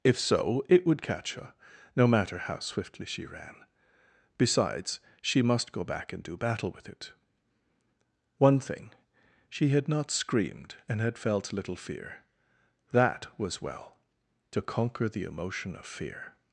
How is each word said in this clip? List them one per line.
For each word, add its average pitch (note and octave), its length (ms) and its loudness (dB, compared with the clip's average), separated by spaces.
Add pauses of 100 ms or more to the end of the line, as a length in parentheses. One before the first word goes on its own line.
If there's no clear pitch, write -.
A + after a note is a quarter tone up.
If B2+ 160 4
so, A2 480 2
it F3+ 180 8
would D#3+ 160 4
catch - 340 -4
her, - 180 -14 (420)
no B2 120 8
matter G2+ 320 4
how - 200 -6
swiftly - 460 -8
she - 200 -10
ran. D#2+ 300 -16 (840)
Besides, G#2+ 640 2 (220)
she - 200 2
must A#2+ 300 2
go F2+ 120 -4
back - 280 -6
and F2 120 -10
do E2+ 120 -8
battle A2 360 -2
with - 180 -18
it. - 240 -18 (1200)
One C#3 220 8
thing, - 320 -8 (580)
she D3 200 0
had C#3+ 200 2
not D3+ 220 -2
screamed - 640 -2 (120)
and G#2+ 140 -2
had A2+ 180 -2
felt G#2 320 0
little F#2+ 240 -6
fear; - 480 -12 (680)
that B2 360 2 (120)
was F#2+ 220 -4
well, - 360 -10 (540)
to G2+ 100 0
conquer A#2 480 -2
the F#2 160 -6
emotion E2+ 500 -8
of - 100 -18
fear. - 500 -12 (180)